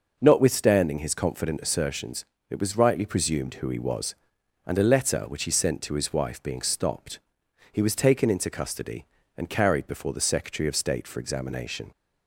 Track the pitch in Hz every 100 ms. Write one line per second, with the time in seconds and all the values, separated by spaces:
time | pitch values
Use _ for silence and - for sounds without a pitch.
0 | _ _ 139 - 131 - 110 101 82 73
1 | 76 - 90 - 80 78 - - 73 -
2 | 58 64 - _ _ - 95 104 117 82
3 | 101 95 80 76 65 - 67 60 62 57
4 | - - _ _ _ _ - 92 107 135
5 | 131 62 52 69 - - 85 71 - 73
6 | - 78 64 - 73 64 - - 82 -
7 | - - _ _ _ _ _ - 107 -
8 | 135 131 120 92 - - 73 - 58 57
9 | - _ _ - 87 - 101 73 - -
10 | 71 - - 76 - - 78 - - 64
11 | - - 62 69 65 62 60 - - _
12 | _ _